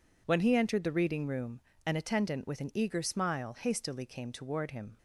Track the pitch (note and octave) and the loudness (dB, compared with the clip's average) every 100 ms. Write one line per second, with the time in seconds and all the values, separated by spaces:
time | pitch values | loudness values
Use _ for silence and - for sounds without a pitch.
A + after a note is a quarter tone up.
0 | _ _ - E3+ G#3+ A#3+ A3 G#3+ E3 D#3 | _ _ 0 4 6 6 4 2 2 2
1 | E3+ D#3 C#3+ C3+ A#2+ A#2+ _ _ - D#3 | 2 2 0 -2 -2 -8 _ _ 0 0
2 | - A3 G3 C#3 - D3 C#3+ - A3 E3+ | 2 0 2 0 -4 -6 -4 0 0 0
3 | D#3+ - F3+ D3 A#2+ A#2+ A#3+ A3+ - B2+ | -2 0 0 0 -4 -4 -2 -2 -4 -6
4 | B2+ - A#2+ A#2+ C3 D#3 D3+ B2+ G#2 A2 | -8 -8 -8 -8 -4 -4 -2 -6 -10 -12